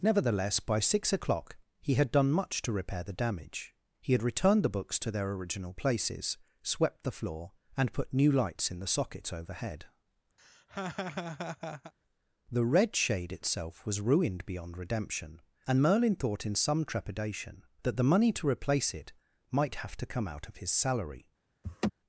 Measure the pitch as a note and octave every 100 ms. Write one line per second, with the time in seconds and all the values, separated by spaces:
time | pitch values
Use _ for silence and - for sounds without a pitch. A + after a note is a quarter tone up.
0 | - G3+ A#2+ G2+ G2 - - A2 - G#3
1 | - F#3+ - F2 - - _ _ - B2+
2 | C3 C#3+ C3+ D#3+ - - - G2+ - F#2
3 | F2 F#2 A#2+ F#2 - - - _ _ _
4 | - B2 A#2 - F#3+ G#3+ C3+ G2 F#2 -
5 | A#2 G2+ G2 G2 F2+ G2 F2+ - C#3 A#2
6 | - E2+ - - - _ - - D#3+ _
7 | C#3 - G2+ D#2+ E2+ _ _ - C3+ -
8 | - C3 D3 C3+ G2 - - F2 F#2+ -
9 | C3+ - - E2+ E2+ - A2+ D#2+ - _
10 | _ _ _ _ - _ _ - F#3 F3
11 | F#3 D3+ E3+ D3+ E3+ D#3+ D#3+ D3+ - _
12 | _ _ _ _ - A#2+ A#2 D#3+ A3+ -
13 | - G2 F2 E2 - - E2 - - G2+
14 | G#2 D#3 C#3+ F#2 - F2+ E2+ E2+ F2 A2+
15 | F#2 - D2+ D#2 _ _ - C3 D3+ G#3+
16 | A#3+ G3 B2 G#2 G#2+ G#2 - D3+ D#3 A2
17 | - G#2 G#2+ G2 - - - _ B2+ A2+
18 | B2+ F#3 A#3 - D3 A#2+ - C#3+ - E2
19 | - - _ _ _ C3 D3 - A2 -
20 | - B2+ G2 D2 - - F#2 - C3 B2+
21 | D#2+ B1+ _ _ _ _ - - - _